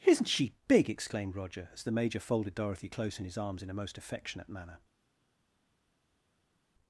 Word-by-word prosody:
"Isn't 320 -10 +9
she 140 - +3
big!" - - +9
exclaimed 100 -4 -4
Roger, 90 -2 -8
as - - -10
the 120 - -2
major 115 -1 +1
folded 110 -5 -1
Dorothy 100 -4 -4
close 105 -1 -4
in 100 - -6
his 90 - -10
arms 100 -3 -4
in 95 - -9
a - - -8
most 100 -2 -6
affectionate - - -8
manner. 90 -3 -12
100 Hz, 165 wpm, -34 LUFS, 95-110 Hz, -, Isn't